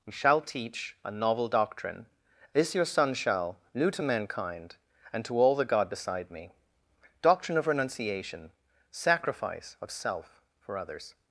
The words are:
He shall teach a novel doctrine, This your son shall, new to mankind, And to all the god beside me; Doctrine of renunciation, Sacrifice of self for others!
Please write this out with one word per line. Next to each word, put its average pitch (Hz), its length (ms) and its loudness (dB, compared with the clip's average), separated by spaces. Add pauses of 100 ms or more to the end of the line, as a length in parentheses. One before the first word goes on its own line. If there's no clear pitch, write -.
He 107 60 -14
shall 147 300 4
teach - 640 -8
a 101 60 -6
novel 113 360 2
doctrine, 104 600 0 (460)
This 156 220 2
your 180 100 2
son 143 280 2
shall, 92 440 0 (160)
new 165 180 2
to 190 100 -6
mankind, 101 760 -4 (360)
And 110 120 -4
to 120 120 -4
all 127 180 8
the 139 100 2
god 104 240 2
beside 92 420 -6
me; 85 200 -14 (720)
Doctrine 175 360 4
of 156 100 2
renunciation, 107 840 -2 (400)
Sacrifice 127 920 -2
of - 100 -10
self - 500 -6 (180)
for - 180 -8
others! 78 380 -10 (160)